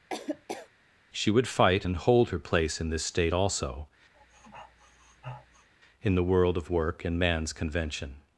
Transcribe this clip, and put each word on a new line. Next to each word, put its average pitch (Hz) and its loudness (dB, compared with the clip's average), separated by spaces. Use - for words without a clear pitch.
She - 0
would 117 4
fight 98 4
and 90 -2
hold 120 4
her 87 -4
place 82 0
in 80 -2
this 80 -4
state 85 0
also, 82 -2
in 98 2
the 90 2
world 90 4
of 85 -6
work 85 -2
and 85 -2
man's 82 0
convention. 78 -6